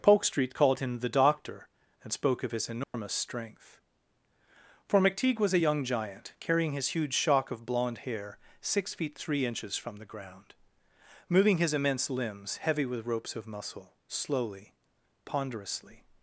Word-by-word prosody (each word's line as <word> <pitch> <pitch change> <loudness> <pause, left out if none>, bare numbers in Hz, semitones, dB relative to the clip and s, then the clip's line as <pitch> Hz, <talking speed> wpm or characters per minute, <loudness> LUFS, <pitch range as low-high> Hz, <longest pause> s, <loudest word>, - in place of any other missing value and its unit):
Polk 205 0 +8
street 130 -3 +1
called 135 -3 +5
him 125 -2 -3
the 125 +1 -2
'doctor' 140 +5 +3 0.3
and - - -12
spoke 130 -3 +1
of 125 - -2
his 115 -1 -2
enormous 115 -3 -5
strength. 115 -2 -5 1.1
For 200 - +6
McTeague 195 +6 +3
was 205 -3 +3
a 180 - +6
young 150 -4 +3
giant, 110 -6 -4
carrying 165 -2 +1
his 135 -1 0
huge 155 -5 -2
shock 140 -2 +4
of 115 0 -8
blonde 120 -1 -1
hair 105 -5 -7 0.2
six 200 -2 0
feet 150 -3 -5
three 145 -4 0
inches 115 -4 -3
from 115 -3 -8
the 110 -1 -15
ground; 95 -2 -14 0.7
moving 190 +2 +6
his 165 -2 +2
immense 140 -1 +1
limbs, 110 -6 -4
heavy 150 -3 +1
with 120 -2 -5
ropes 115 -1 -3
of 110 -2 -7
muscle, 105 -2 -10
slowly, 110 -8 -3 0.5
ponderously. 125 -9 -5
130 Hz, 160 wpm, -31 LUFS, 115-150 Hz, 1.1 s, Polk